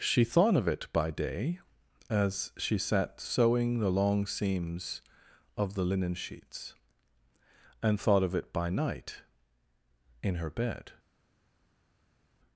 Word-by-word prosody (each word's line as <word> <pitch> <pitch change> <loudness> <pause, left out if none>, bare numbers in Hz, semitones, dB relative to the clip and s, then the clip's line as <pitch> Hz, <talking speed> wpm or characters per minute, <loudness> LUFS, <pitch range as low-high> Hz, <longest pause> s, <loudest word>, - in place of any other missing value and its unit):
She 120 - +5
thought 175 - +5
of 120 - +2
it - - -1
by 80 0 +1
day 150 - -3 0.5
as 100 -2 0
she - - 0
sat - - 0
sewing 120 0 +3
the 105 -5 +2
long 100 +2 +2
seams 90 -4 -3 0.6
of 100 -1 -2
the 95 -2 0
linen 90 -1 0
sheets 90 - -9 1.1
and 105 -2 +2
thought 100 -2 +5
of 95 -1 -1
it 90 - -3
by 85 -1 -1
night - - -3 1.0
in 95 - 0
her 85 -2 -4
bed. 115 +6 -4
100 Hz, 125 wpm, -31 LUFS, 90-115 Hz, 1.1 s, She